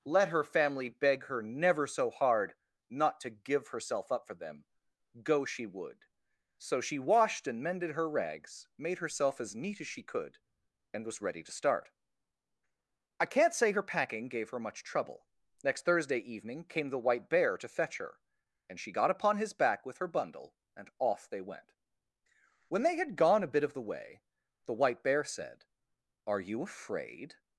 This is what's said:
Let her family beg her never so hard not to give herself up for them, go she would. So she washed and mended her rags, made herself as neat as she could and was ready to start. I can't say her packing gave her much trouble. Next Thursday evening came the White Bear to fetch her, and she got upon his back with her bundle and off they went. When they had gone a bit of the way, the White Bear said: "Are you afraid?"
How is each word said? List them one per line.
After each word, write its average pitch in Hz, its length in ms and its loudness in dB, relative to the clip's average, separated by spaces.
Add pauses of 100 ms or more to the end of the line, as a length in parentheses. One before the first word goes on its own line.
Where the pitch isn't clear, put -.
Let 165 260 4
her 160 140 2
family 143 460 2
beg 135 360 2
her 123 180 -4
never 147 420 2
so 131 240 0
hard 110 460 2 (340)
not 143 300 0
to 127 100 -8
give 135 380 -2
herself 110 440 -4
up 123 140 -2
for - 80 -12
them, 78 320 -12 (560)
go 143 240 2
she 120 220 -6
would. 90 380 -12 (520)
So - 240 -2
she 139 180 -4
washed 208 480 4
and 117 140 -4
mended 175 300 -2
her 160 180 -2
rags, 80 580 -4 (100)
made 170 200 -4
herself 143 420 0
as 104 160 -6
neat 190 240 -6
as 151 80 -10
she - 160 -10
could 78 360 -6 (540)
and 110 120 -6
was 110 160 -6
ready 82 220 -2
to - 80 -16
start. - 400 0 (1300)
I 170 60 2
can't 311 280 4
say 220 180 4
her 196 120 0
packing 127 440 -4
gave 117 220 -4
her 123 100 -6
much 113 240 -6
trouble. - 440 -4 (360)
Next 139 220 -2
Thursday 156 320 2
evening 117 480 -8
came 143 240 -4
the 131 100 -2
White 120 300 2
Bear 156 280 4
to - 100 -10
fetch - 300 -2
her, - 220 -10 (480)
and 92 120 -12
she - 120 -10
got 110 200 4
upon 202 280 2
his 214 160 -4
back 117 320 2
with 127 120 -12
her 180 100 -4
bundle 82 480 -6 (200)
and 101 220 -16
off 117 320 0
they 101 120 -6
went. 92 320 -14 (960)
When 202 140 0
they 339 120 2
had 311 220 -4
gone 185 260 6
a 156 40 -6
bit 143 160 2
of 139 100 -4
the 131 80 -6
way, 95 400 -10 (420)
the 123 100 -6
White 123 300 0
Bear 139 220 2
said: 60 400 -12 (600)
"Are 104 140 0
you 104 220 -6
afraid?" 82 800 -10 (180)